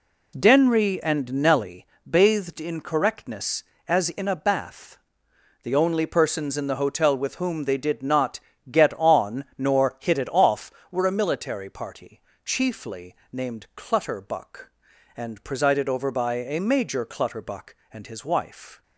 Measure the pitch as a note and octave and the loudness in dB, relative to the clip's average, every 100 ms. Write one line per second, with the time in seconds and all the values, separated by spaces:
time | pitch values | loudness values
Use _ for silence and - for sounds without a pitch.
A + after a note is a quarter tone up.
0 | _ _ _ C3 F#3+ C4+ C4 A3+ G#3 F#3 | _ _ _ 2 6 6 6 4 2 -2
1 | D#3+ D3+ B2 C3+ D#3 C#3+ G2 F2+ _ _ | -2 -2 -2 0 4 4 0 -12 _ _
2 | - E3 G3+ G#3+ E3+ - E3 E3 - D#3 | 0 4 4 4 -4 -10 -8 -8 -4 0
3 | G3 G#3+ - G#2 - - _ _ - F3+ | 0 -2 -12 -8 -8 -8 _ _ -2 0
4 | E3 F3+ G3 E3+ G#3 F3 F2 - - - | 0 -4 -4 0 0 -2 -6 -18 -20 -20
5 | _ _ _ _ _ _ A#2+ C3+ E3+ D#3+ | _ _ _ _ _ _ -2 2 2 0
6 | D#3+ F3 D#3 - D3 C#3 C#3 C3 C#3+ - | 0 2 2 0 -4 -4 -4 -2 -4 2
7 | D#3 C3+ C3+ - F3+ D#3+ C#3 C3+ D3+ B2 | 2 2 -4 -4 -6 -4 -2 -2 -2 -4
8 | C3+ D3+ C3 - _ _ B2+ D3+ D3+ - | 0 2 0 -6 _ _ -2 4 4 4
9 | D#3+ D3 G#2 A#2+ C#3+ - C3+ C3+ C3 - | 4 4 2 -6 -10 -4 0 2 2 0
10 | - D#3 B2 F3 D#3+ G#2+ - _ _ F3 | -2 -2 0 4 4 2 -10 _ _ -2
11 | F#3 G3 F#3+ C#3 C#3 G#2+ F#2+ - G#2+ - | -2 0 -2 -2 -4 -8 -8 -10 -12 -12
12 | F2+ - _ _ - - C4 - A#2+ F#2 | -20 -20 _ _ -8 -2 -2 -2 -10 -10
13 | F2+ _ _ B2+ B2+ A2+ - - - A3 | -14 _ _ -6 -6 -8 -14 -20 -2 -2
14 | - G#2+ G2+ G2 - - - _ _ _ | -2 -8 -6 -10 -10 -20 -20 _ _ _
15 | _ - A#2 A2 - C3 C#3+ C#3 C3+ B2+ | _ -10 -10 -10 -10 -2 0 0 0 -2
16 | C3+ B2+ A#2+ A#2+ B2 D#3 G3+ C#4 F3+ C3 | -2 -2 -2 -4 -4 -4 0 0 0 -4
17 | A2+ - B2 A2+ - G2 - - _ A2 | -6 -4 -4 -4 -10 -12 -14 -20 _ -16
18 | G#2 A2+ C#3 E3 D#2 - - - _ | -14 -14 -4 -4 -4 -18 -20 -20 _